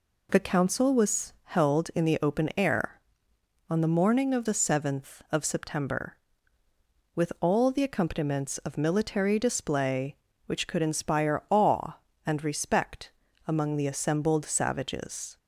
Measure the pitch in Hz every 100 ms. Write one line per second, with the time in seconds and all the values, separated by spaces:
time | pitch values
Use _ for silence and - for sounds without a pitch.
0 | _ _ _ 196 190 180 185 - 262 262
1 | 208 - - - - 180 147 147 170 -
2 | 160 156 147 - 156 - 185 113 - -
3 | _ _ _ _ _ _ _ 165 160 165
4 | 190 240 269 254 226 208 - 151 147 139
5 | - - - 156 - 165 - 151 139 -
6 | - - _ _ _ _ _ _ _ _
7 | _ - 170 - 170 214 254 269 269 -
8 | 165 - 147 139 135 - 156 139 156 196
9 | 220 208 196 214 240 - - 143 135 131
10 | 135 - _ _ - 165 - 180 160 151
11 | - 151 151 151 _ 208 185 113 - -
12 | _ _ - 151 156 147 - 202 - -
13 | - _ _ _ - 160 151 147 139 135
14 | - 151 151 156 147 - 127 139 - -
15 | - - - -